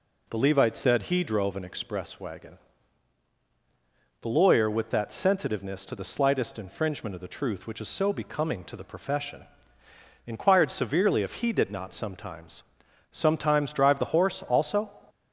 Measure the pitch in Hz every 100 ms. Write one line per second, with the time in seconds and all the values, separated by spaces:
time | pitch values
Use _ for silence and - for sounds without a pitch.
0 | _ _ _ 113 139 143 117 - 131 120
1 | 104 180 147 110 98 95 92 - - 101
2 | 90 - 90 82 - 165 _ _ _ _
3 | _ _ _ _ _ _ _ _ _ _
4 | _ _ 117 131 190 131 107 107 110 113
5 | 104 - 185 196 143 104 98 98 - 101
6 | 95 - 139 135 120 - 95 - 156 147
7 | 107 90 90 - 135 98 - 107 107 -
8 | 202 147 - - 160 98 87 95 - 110
9 | - 143 - - - _ _ _ - -
10 | - _ - 113 - 185 147 - 113 151
11 | 202 127 95 - 233 160 110 98 92 -
12 | 107 92 101 82 82 - _ _ _ _
13 | _ - 156 156 156 151 143 - 139 135
14 | 127 165 185 - - 127 147 202 220 -
15 | - _ _